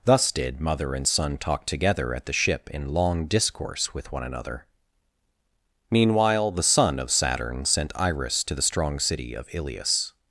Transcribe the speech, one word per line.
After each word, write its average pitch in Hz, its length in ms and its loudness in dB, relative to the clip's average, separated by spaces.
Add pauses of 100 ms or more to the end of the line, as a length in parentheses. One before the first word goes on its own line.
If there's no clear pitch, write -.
Thus 127 260 6
did 64 280 -4
mother 73 360 -2
and 67 120 -2
son 73 300 0
talk - 280 -2
together 71 500 0
at 65 100 -10
the - 80 -6
ship - 380 -2
in 71 220 -6
long 85 340 2
discourse 80 680 -2
with - 180 -10
one 67 120 -6
another. 62 420 -8 (1300)
Meanwhile 110 600 4
the 87 120 -2
son 87 360 4
of 64 120 -4
Saturn 64 540 -2
sent - 300 0
Iris 73 500 -2
to - 100 -4
the 67 60 -4
strong 73 380 0
city 64 340 -4
of 58 200 -10
Ilius. - 600 -2 (160)